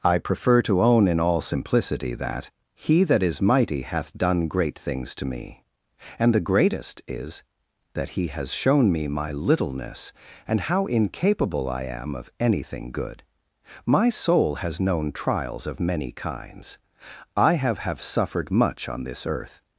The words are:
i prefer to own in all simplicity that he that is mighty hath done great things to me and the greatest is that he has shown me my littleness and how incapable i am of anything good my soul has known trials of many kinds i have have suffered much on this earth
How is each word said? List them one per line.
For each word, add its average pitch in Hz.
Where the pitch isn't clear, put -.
i 90
prefer 120
to 92
own 113
in 85
all 85
simplicity 69
that 60
he 165
that 139
is 87
mighty 101
hath -
done 90
great 78
things 65
to -
me 58
and 117
the 92
greatest 95
is 65
that 67
he 90
has 71
shown 131
me 78
my 73
littleness 73
and 107
how 190
incapable 110
i 64
am 64
of 60
anything 65
good 57
my 170
soul 110
has 82
known 82
trials 67
of 71
many 82
kinds 55
i 117
have 127
have -
suffered 90
much 101
on 62
this 64
earth 67